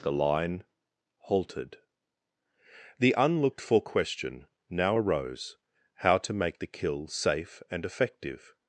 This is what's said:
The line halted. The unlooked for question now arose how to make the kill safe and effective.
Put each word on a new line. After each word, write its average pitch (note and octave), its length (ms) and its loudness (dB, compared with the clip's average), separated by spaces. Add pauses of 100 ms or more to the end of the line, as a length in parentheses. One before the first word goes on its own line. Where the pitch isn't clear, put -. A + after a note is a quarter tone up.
The D#2 80 -2
line D2+ 520 0 (560)
halted. E2+ 580 -4 (1200)
The B2 200 4
unlooked C#3+ 440 2
for A2 200 4
question C#2+ 680 -2 (220)
now F#2 300 2
arose D2 640 -2 (400)
how F#2 220 6
to - 140 -6
make F2+ 260 -2
the F#2 80 -8
kill D2 400 -4
safe - 640 -4
and F2 140 -6
effective. - 720 -6 (140)